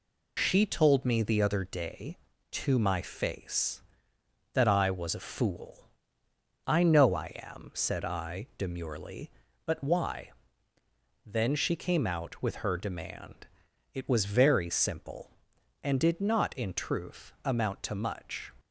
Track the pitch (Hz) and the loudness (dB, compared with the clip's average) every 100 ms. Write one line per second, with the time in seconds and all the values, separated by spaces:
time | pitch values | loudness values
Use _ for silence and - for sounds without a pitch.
0 | _ _ _ - - 190 214 - 156 139 | _ _ _ -4 0 2 2 4 6 6
1 | 127 117 107 107 104 101 90 90 82 - | 4 0 2 2 2 0 -2 -6 -6 -6
2 | 120 175 _ _ _ - - 131 101 92 | -10 -12 _ _ _ -4 2 2 2 0
3 | - - 98 76 - - - - - _ | -4 -4 -4 -4 -6 -4 -4 -6 -18 _
4 | _ _ _ _ _ 131 113 101 95 92 | _ _ _ _ _ 0 4 4 2 -2
5 | 85 - - - 113 85 - - - _ | -6 -6 -10 -2 -2 -2 -12 -16 -20 _
6 | _ _ _ _ _ _ - 156 175 151 | _ _ _ _ _ _ 0 4 6 8
7 | 123 82 80 - - - - - - 90 | 6 4 -6 -12 -12 -14 -12 -6 -4 -2
8 | 87 87 82 90 - - 92 85 80 76 | -2 -4 -6 -8 -10 -6 -4 -4 -6 -8
9 | 87 98 160 - _ _ - 160 139 175 | -10 -10 -12 -14 _ _ -4 -4 0 0
10 | 95 65 - - _ _ _ _ _ _ | 0 -6 -12 -20 _ _ _ _ _ _
11 | _ _ 110 110 117 147 - 170 - 175 | _ _ -4 0 2 0 -2 -2 0 0
12 | 101 87 85 - 120 - 104 90 98 87 | 2 -2 -6 -4 -4 -2 -2 -2 -2 -6
13 | 85 87 - - - - _ _ _ 131 | -8 -12 -14 -16 -20 -20 _ _ _ -8
14 | 131 120 101 104 139 120 87 - - 80 | 0 2 2 6 6 6 2 -2 -2 -4
15 | - - - _ _ _ _ _ 143 135 | -8 -12 -14 _ _ _ _ _ -2 2
16 | 160 170 202 226 113 - 104 - - 113 | 2 2 0 2 0 -2 -4 -4 -4 -4
17 | 90 - - _ 143 120 107 - - 101 | -4 -14 -20 _ -2 0 0 -2 -6 -4
18 | 110 - - - - - _ | -4 -6 -10 -12 -12 -18 _